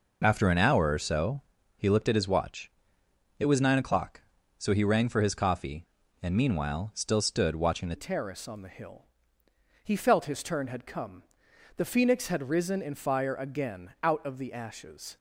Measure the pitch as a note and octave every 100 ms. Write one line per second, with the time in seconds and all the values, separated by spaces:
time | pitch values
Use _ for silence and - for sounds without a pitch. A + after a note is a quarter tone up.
0 | _ _ A2 - G2 F2 A2+ B2+ D#2 D2+
1 | - D#2 E2+ C#3 _ _ _ _ G2+ G#2+
2 | - A2 F2+ F#2 - - - _ _ _
3 | _ _ _ _ C#3+ C#3 C3+ C3+ C3 F#2
4 | - - _ _ _ _ - G2+ G2+ G#2+
5 | A#2+ A2+ G#2 - F#2+ F2 C#2 D2+ - _
6 | _ _ F2 F#2+ C#3 E2 D2 D2+ G#2+ -
7 | - A2 - - F2 D#2 E2 D#2+ F2 E2
8 | - F#3 G#2 F2+ - G#2+ F#2 - F#2 -
9 | _ _ _ _ _ _ _ _ - G3+
10 | - G3 - C3+ - D#3+ C3 B2 - E3+
11 | A2 F#2 _ _ _ _ - - - B3
12 | B3 B3 - E3+ C3 E3 F3 G3 D3 C3+
13 | C#3+ C3+ C3+ C3 C#3 C3+ C3 F#2 F2+ -
14 | E3 D#3 C#3+ C3 B2+ A#2+ A2+ - - D2
15 | - -